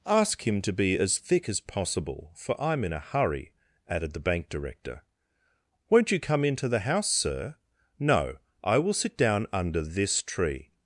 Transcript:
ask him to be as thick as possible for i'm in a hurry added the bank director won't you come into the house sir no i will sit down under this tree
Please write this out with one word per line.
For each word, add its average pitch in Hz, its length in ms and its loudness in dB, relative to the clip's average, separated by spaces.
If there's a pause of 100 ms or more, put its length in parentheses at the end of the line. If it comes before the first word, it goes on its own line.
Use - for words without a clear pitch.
ask 208 420 2
him 104 160 2
to 104 100 0
be 95 240 4
as 95 220 2
thick - 280 0
as 101 120 -4
possible - 760 -4
for - 240 -4
i'm 151 240 -2
in 82 100 -2
a 78 60 -4
hurry 82 540 -2 (340)
added 82 260 -4
the 80 60 -8
bank 85 300 0
director 67 540 -8 (840)
won't 226 220 6
you 185 80 2
come 147 240 0
into 139 240 0
the 117 120 2
house 151 320 0
sir 71 440 -2 (440)
no 87 380 2 (260)
i 104 140 2
will 180 160 0
sit - 240 -4
down 110 360 2
under 87 280 0
this 87 420 0
tree 73 480 -4 (140)